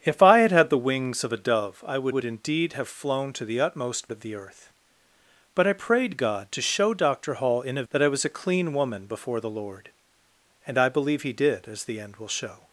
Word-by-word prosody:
If 155 +4 +3
I 200 +4 +11
had 225 -1 +6
had 165 -3 +6
the 145 - +4
wings 130 -1 -2
of - - -5
a 115 - -2
dove 110 -6 -2
I 135 -1 -3
would 130 0 -3
would 130 -1 -2
indeed 150 +9 -2
have - - -6
flown 135 -1 -4
to 120 - -7
the 115 +3 -4
utmost 125 -1 -2
of 115 - -9
the 110 -1 -10
earth. 95 -1 -16 0.9
But 180 - +4
I 200 - +4
prayed 235 +4 0
God 100 -2 -3
to - - -5
show 205 +2 +2
Doctor 145 - -1
Hall 125 -2 0
in 130 0 -6
a 140 - -3
that 145 - +1
I 145 - +6
was 140 -1 0
a - - -5
clean 180 -4 -1
woman 120 -9 -3
before 115 +2 -6
the 115 0 -7
Lord: 105 -3 -11 0.7
and 135 - -8
I 130 0 +6
believe 145 +2 -1
he 135 -4 -4
did, 140 0 0
as 105 -1 -9
the 110 -3 -8
end 100 -1 -15
will 110 +1 -14
show. 100 - -6
130 Hz, 235 wpm, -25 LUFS, 115-150 Hz, 0.9 s, I